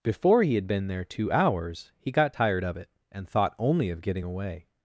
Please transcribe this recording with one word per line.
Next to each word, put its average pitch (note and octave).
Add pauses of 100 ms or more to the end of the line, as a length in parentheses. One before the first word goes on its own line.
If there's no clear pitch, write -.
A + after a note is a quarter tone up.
Before F#3
he D3
had G2
been G2
there F#2
two -
hours, F2+
he -
got D3+
tired G2
of F2
it, F#2 (220)
and G2
thought -
only C3
of E2
getting F#2
away. F2+ (200)